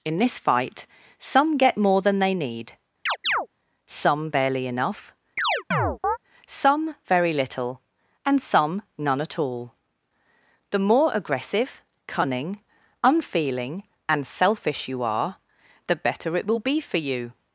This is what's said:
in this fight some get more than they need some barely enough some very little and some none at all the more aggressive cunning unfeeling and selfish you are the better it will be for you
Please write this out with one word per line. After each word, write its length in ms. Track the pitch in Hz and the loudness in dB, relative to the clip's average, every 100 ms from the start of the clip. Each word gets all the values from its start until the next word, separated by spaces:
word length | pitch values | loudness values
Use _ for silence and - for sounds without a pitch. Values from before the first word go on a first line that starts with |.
in 140 | 160 165 | -4 0
this 220 | 240 - | 0 0
fight 480 | - 123 127 - - - - _ | 0 0 0 -8 -16 -20 -20 _
some 380 | - 262 311 294 | 0 2 4 4
get 200 | 262 - | 4 4
more 240 | 202 190 | 4 4
than 160 | 196 196 | 2 2
they 160 | 190 | 0
need 400 | 190 135 117 113 - _ _ - 807 - 1017 - _ _ _ _ | 0 -2 -6 -12 -18 _ _ -8 -4 -2 -4 -6 _ _ _ _
some 440 | - 175 151 156 | -2 0 0 -2
barely 360 | 143 135 131 127 | 0 0 0 -4
enough 480 | 123 143 208 - _ _ - - 698 - - 640 480 392 466 _ _ - | -2 -2 -4 -16 _ _ -6 -4 -4 -2 -2 -2 -4 -4 -4 _ _ -10
some 500 | - 277 294 320 294 | 0 2 2 -2 -8
very 300 | _ 180 175 | _ 2 2
little 480 | 151 131 - 123 131 _ _ _ _ | 0 -2 -4 -6 -8 _ _ _ _
and 160 | - 277 | 0 0
some 400 | - 175 151 190 - - | 4 2 2 -4 -10 -6
none 240 | 147 135 | -2 -2
at 180 | 160 - | -2 -4
all 360 | 139 123 120 _ _ _ _ _ _ _ _ _ _ | -4 -4 -10 _ _ _ _ _ _ _ _ _ _
the 80 | 202 | 0
more 340 | 196 240 311 | 4 4 4
aggressive 680 | 208 156 131 - 196 262 - _ _ - | 0 -2 -4 -2 -2 -2 -8 _ _ -8
cunning 540 | - 143 127 156 202 _ _ _ _ | -2 -2 -2 -6 -10 _ _ _ _
unfeeling 800 | 247 320 - 170 139 127 123 175 - _ - | 2 2 0 -2 0 -2 -4 -8 -12 _ -2
and 160 | 151 | -2
selfish 600 | 135 - 185 214 151 139 - | -2 2 2 4 -2 -4 -6
you 160 | 127 | -4
are 340 | 120 107 156 185 _ _ _ _ - | -2 0 -2 -6 _ _ _ _ -4
the 100 | 175 | -2
better 400 | 120 - 165 175 | -2 -2 -4 -2
it 100 | 208 | 0
will 140 | 226 | -2
be 180 | 262 302 | 0 -2
for 200 | - 170 | -2 -4
you 340 | 143 127 120 _ _ | -2 -4 -6 _ _